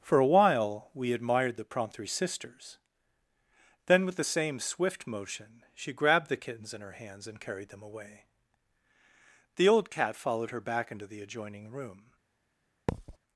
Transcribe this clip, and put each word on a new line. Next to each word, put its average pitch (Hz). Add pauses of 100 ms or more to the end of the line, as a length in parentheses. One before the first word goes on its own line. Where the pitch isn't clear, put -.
For -
a 135
while 135
we 127
admired 120
the' 110
prompt 113
three 104
sisters"; - (1080)
then 185
with 185
the 156
same 151
swift -
motion, 110 (100)
she -
grabbed 151
the 131
kittens 110
in 104
her 98
hands 101
and 107
carried 101
them 101
away. 104 (1300)
The 180
old 214
cat 110
followed 113
her 120
back 117
into 101
the 104
adjoining 104
room. 117 (1200)